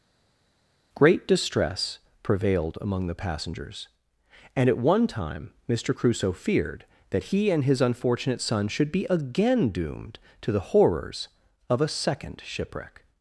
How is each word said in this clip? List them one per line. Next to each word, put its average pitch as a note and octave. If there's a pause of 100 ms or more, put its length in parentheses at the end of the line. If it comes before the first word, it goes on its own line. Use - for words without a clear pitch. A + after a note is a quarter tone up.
(920)
Great D#3+
distress - (240)
prevailed F#2
among F#2+
the E2+
passengers; E2 (640)
and B2+
at G#2
one F#3
time D#2 (120)
Mister A#2
Crusoe A2+
feared, F2 (280)
that -
he G3+
and D#3
his C3
unfortunate B2
son G#2
should D3+
be F#3+
again F#3
doomed D#2 (240)
to A2+
the G#2
horrors B2 (420)
of B2
a D#3
second -
shipwreck. - (180)